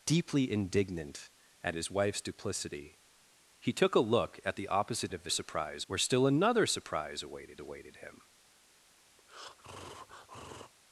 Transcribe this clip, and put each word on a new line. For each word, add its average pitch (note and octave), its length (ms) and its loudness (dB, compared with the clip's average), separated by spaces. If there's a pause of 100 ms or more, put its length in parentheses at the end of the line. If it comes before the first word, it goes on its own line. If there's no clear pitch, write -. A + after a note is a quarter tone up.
Deeply D3 460 4
indignant F#2 760 0 (340)
at F2 120 -2
his E2 160 -4
wife's G2 300 2
duplicity, E2 760 -8 (600)
he - 120 0
took - 220 4
a F#3 60 8
look A2 440 2
at G2 120 -2
the G2 120 -6
opposite G2+ 460 0
of F2 120 -8
the D#2+ 60 -8
surprise D2+ 580 -4
where F#2+ 120 -4
still B2+ 280 4
another F#3 400 4
surprise D2 560 -4
awaited C#2+ 380 -12
awaited C#2+ 380 -12
him. - 320 -18 (2750)